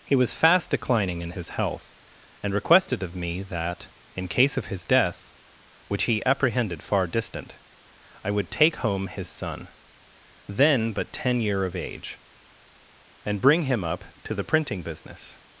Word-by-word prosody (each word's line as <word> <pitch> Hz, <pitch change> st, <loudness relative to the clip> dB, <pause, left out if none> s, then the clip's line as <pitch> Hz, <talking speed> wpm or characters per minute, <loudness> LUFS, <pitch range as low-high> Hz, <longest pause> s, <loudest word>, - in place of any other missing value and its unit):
He 140 Hz, -, +3 dB
was 125 Hz, -2 st, +3 dB
fast 165 Hz, +2 st, +4 dB
declining 110 Hz, -, 0 dB
in 85 Hz, 0 st, -6 dB
his 90 Hz, -2 st, -5 dB
health, -, -, -4 dB, 0.5 s
and 100 Hz, -1 st, -2 dB
requested 130 Hz, -, +4 dB
of 90 Hz, 0 st, -7 dB
me 90 Hz, +1 st, -4 dB
that, 85 Hz, -2 st, -5 dB, 0.3 s
in 95 Hz, 0 st, -4 dB
case 130 Hz, +9 st, +3 dB
of -, -, -2 dB
his 90 Hz, -3 st, -6 dB
death, -, -, +2 dB, 0.6 s
which 100 Hz, -, -1 dB
he 110 Hz, -2 st, +1 dB
apprehended 125 Hz, -, +1 dB
far 95 Hz, -3 st, +1 dB
distant, 115 Hz, +7 st, -5 dB, 0.6 s
I 100 Hz, -, -1 dB
would 105 Hz, -1 st, -2 dB
take 155 Hz, +1 st, +4 dB
home 100 Hz, -4 st, -1 dB
his 95 Hz, -, -6 dB
son, -, -, -1 dB, 0.8 s
then 115 Hz, 0 st, +3 dB
but -, -, -4 dB
ten 125 Hz, -1 st, 0 dB
year 100 Hz, -3 st, 0 dB
of 90 Hz, 0 st, -5 dB
age, 90 Hz, -, -7 dB, 1.1 s
and 105 Hz, -1 st, -2 dB
bring 150 Hz, +6 st, +6 dB
him 130 Hz, -8 st, 0 dB
up 80 Hz, -, -4 dB, 0.2 s
to -, -, -4 dB
the -, -, -3 dB
printing 145 Hz, -, 0 dB
business. 80 Hz, -1 st, -10 dB
105 Hz, 160 wpm, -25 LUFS, 90-130 Hz, 1.1 s, bring